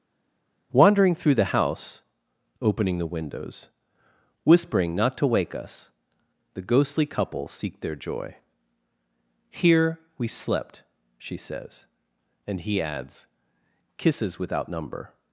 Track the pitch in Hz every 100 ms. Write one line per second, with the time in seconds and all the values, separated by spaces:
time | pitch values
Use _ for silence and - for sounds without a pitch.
0 | _ _ _ _ _ _ _ 123 180 202
1 | 190 165 156 127 95 120 73 80 - -
2 | _ _ _ _ _ _ 113 104 98 87
3 | 82 82 78 - - - - _ _ _
4 | _ _ _ _ - 175 - 104 87 87
5 | 120 - 135 110 87 67 - - - _
6 | _ _ _ _ _ - 98 123 143 -
7 | 151 - 98 69 71 - 98 - 82 73
8 | 82 62 50 - _ _ _ _ _ _
9 | _ _ _ _ _ - 175 165 160 165
10 | _ - 117 - - 87 - - _ _
11 | _ _ - 85 - 67 - - _ _
12 | _ _ _ _ - 95 90 98 78 71
13 | 65 - - _ _ _ _ _ _ -
14 | 165 - 101 - 90 80 - 85 71 -
15 | - _ _